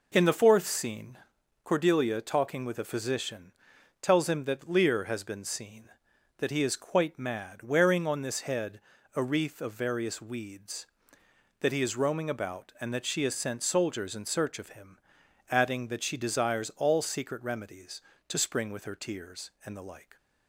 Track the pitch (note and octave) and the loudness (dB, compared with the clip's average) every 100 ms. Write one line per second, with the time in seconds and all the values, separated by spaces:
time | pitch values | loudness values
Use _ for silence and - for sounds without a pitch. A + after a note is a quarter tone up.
0 | _ F#3 F3 D#3+ A3+ G#3+ - - A#2 A2 | _ 4 4 8 8 8 4 -4 -4 -8
1 | G#2+ B2 _ _ _ _ - D#3+ F3 E3 | -12 -18 _ _ _ _ 0 2 4 4
2 | A#2+ A2 - D3 C#3 C#3 B2+ A#2 G#2+ A#2+ | 4 0 0 0 0 -4 -6 -6 -4 -4
3 | A2+ B2+ - G#2 F2 _ _ - _ _ | -2 -2 -4 -10 -18 _ _ -20 _ _
4 | - F3+ D#3+ D#3 C3+ C3+ - F3+ F3 A2+ | 4 4 4 -2 -2 -4 2 4 6 4
5 | F#2+ A2 G2+ G2+ G2 - G2+ A2 A2+ _ | 0 -4 -4 -8 -6 -8 -10 -18 -20 _
6 | _ _ _ _ C3+ D3 C3+ - - F#3 | _ _ _ _ -2 0 0 -2 2 2
7 | E3 - B2+ A2 F#2+ F#2+ A2 D3+ F3+ F3+ | 2 -2 -6 -6 -8 -16 2 6 6 6
8 | E3 C#3+ C3+ - - B2 G#2 G#2 _ _ | 2 -2 -2 -6 -4 -4 -4 -10 _ _
9 | _ - B2+ D3+ D3+ - C3 G#2+ B2 A#2+ | _ -4 0 0 0 -6 -10 -4 -2 -2
10 | A2+ - A2 A#2+ G#2 G2 G#2 - - _ | -4 -6 -10 -10 -10 -14 -12 -14 -14 _
11 | _ _ _ _ _ _ C#3 C#3 B2 A#2 | _ _ _ _ _ _ -2 0 -2 0
12 | C#3 D#3 D#3 C3 G2 F#2 - - A#2+ B2 | 0 0 -4 -4 -4 -6 -14 -10 -6 -4
13 | - - C3+ - C3+ A#2 - F#3 E3+ B2 | -4 -2 -2 -2 -6 -2 0 2 0 -2
14 | F#2+ G#2+ G#2 - D3 - G2 G#2+ G2 G2 | -6 -8 -4 -2 -2 -4 -14 -18 -20 -20
15 | _ _ _ _ _ B2+ B2+ B2+ A#2+ A#2 | _ _ _ _ _ 2 2 0 -4 -6
16 | - C#3 A#2 A#2 A#2 A2+ A2 - D3 D#3+ | -6 -4 -2 0 0 0 -4 -2 2 2
17 | D3+ - C3 B2 B2 A#2 G2+ F#2 F2+ - | 0 -6 -6 -8 -6 -6 -8 -18 -16 -18
18 | _ _ _ - - B2 A2 G2+ - G2+ | _ _ _ -4 -2 -2 -4 -8 -10 -10
19 | - G2 F2 F2+ - _ - G2+ F#2 E2 | -8 -8 -8 -14 -16 _ -12 -12 -12 -16
20 | _ - _ _ | _ -20 _ _